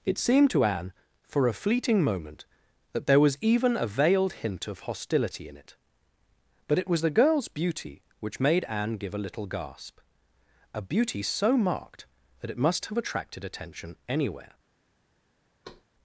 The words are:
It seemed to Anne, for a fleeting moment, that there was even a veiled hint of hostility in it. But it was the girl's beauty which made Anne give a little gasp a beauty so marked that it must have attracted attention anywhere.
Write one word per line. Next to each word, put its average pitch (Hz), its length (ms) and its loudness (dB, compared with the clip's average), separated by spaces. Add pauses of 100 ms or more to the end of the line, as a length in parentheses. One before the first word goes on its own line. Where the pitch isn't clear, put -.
It - 140 0
seemed 269 340 4
to 131 140 4
Anne, 92 280 -2 (340)
for 135 200 2
a 117 60 2
fleeting 220 500 2
moment, 85 420 -2 (480)
that 120 120 -4
there 139 140 8
was 147 200 6
even 240 380 2
a 123 80 -2
veiled 165 480 2
hint - 340 -6
of 101 140 -10
hostility 110 680 -4
in 71 80 -14
it. - 200 -20 (920)
But 151 120 4
it 185 100 -6
was 165 120 2
the 160 100 2
girl's 277 360 4
beauty 147 540 -6 (180)
which 107 200 -8
made 147 260 2
Anne 110 300 -4
give 98 180 -8
a 104 80 -4
little 101 240 -6
gasp 85 540 -10 (760)
a 107 80 -4
beauty 139 400 -2
so 233 360 2
marked 185 480 -2 (340)
that - 100 -8
it - 80 -8
must 143 280 0
have 208 120 -6
attracted - 460 -6
attention 82 540 -12 (100)
anywhere. 123 460 -4 (1500)